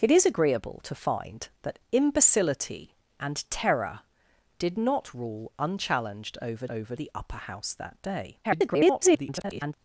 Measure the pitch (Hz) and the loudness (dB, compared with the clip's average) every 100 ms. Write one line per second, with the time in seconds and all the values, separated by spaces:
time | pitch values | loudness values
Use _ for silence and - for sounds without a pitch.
0 | 220 339 370 214 151 117 - - - - | 8 6 6 4 2 2 -4 -14 -12 -4
1 | - 113 - 110 - _ - - _ 247 | -2 -2 -6 -14 -16 _ -10 -10 _ 4
2 | 294 294 - 220 170 135 - - 78 _ | 4 6 4 6 2 0 -6 -10 -14 _
3 | _ _ 143 147 - - 220 139 98 - | _ _ -8 -8 -8 -2 0 2 -2 -8
4 | _ _ _ _ _ _ 175 185 233 285 | _ _ _ _ _ _ -4 0 0 0
5 | - 123 120 107 113 - 151 196 - 139 | -4 -10 -8 -8 -12 -6 -4 -4 -2 -2
6 | 113 101 107 - 123 113 123 113 107 123 | -2 -8 -12 -8 -8 -6 -6 -8 -8 -8
7 | 151 - - 107 - 98 - - - - | -8 -10 -10 -12 -10 -10 -10 -10 -12 -10
8 | 190 185 95 - 226 170 311 285 330 - | -8 -6 -8 -8 -2 0 2 6 6 6
9 | 381 320 277 139 196 - 147 - | 4 4 2 -6 -6 -6 -8 -8